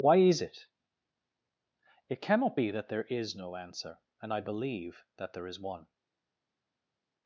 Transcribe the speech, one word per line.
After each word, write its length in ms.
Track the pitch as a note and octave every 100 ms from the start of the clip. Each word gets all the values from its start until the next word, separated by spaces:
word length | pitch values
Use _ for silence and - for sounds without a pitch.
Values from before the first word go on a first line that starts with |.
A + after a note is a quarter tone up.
Why 160 | C3+ F3
is 240 | F#3 D#3+
it? 240 | E2+ - - _ _ _ _ _ _ _ _ _ _ _ _ _ _
It 140 | B2+
cannot 340 | - A2+ C4
be 160 | - A2
that 160 | G#2 -
there 160 | G#2+
is 300 | - B2 G#2+
no 220 | F#2+ F2+ F2+
answer, 420 | F2+ F2 E2+ E2 _ _
and 100 | A2
I 60 | G#2+
believe 640 | G#2+ G#2 C3+ A2 E2+ - _ -
that 160 | F#2+
there 160 | F2+ F2+
is 100 | F2+
one. 300 | F#2+ F2+ D#2+ _ _ _ _ _ _ _ _ _ _ _ _ _